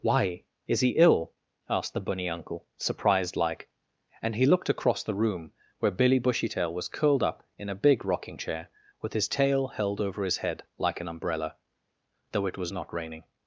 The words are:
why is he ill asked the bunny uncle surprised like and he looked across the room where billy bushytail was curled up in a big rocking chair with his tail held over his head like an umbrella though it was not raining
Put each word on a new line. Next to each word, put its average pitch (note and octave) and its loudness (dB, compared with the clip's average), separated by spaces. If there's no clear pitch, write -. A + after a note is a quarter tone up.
why A2 0
is A#2 0
he B2+ 2
ill B2+ 6
asked G2+ -2
the G#2 -2
bunny F#2 -2
uncle E2+ -6
surprised F#2+ 0
like E2 -2
and A2+ -4
he B2 4
looked F3 2
across - 0
the A2 -4
room G2 -2
where G#2+ 2
billy B2+ 2
bushytail A2 0
was F2 -4
curled C#3+ 2
up - -2
in G2+ -6
a G2+ -4
big C#3+ 4
rocking F2+ -2
chair E2 -6
with A2 -6
his G#2+ 0
tail C#3 0
held G2+ -2
over G2+ -2
his F2+ -2
head E2+ -4
like F2 0
an F2 -6
umbrella E2 -4
though G2 -2
it F#2 -4
was F2+ -4
not F#2 -6
raining D#2+ -8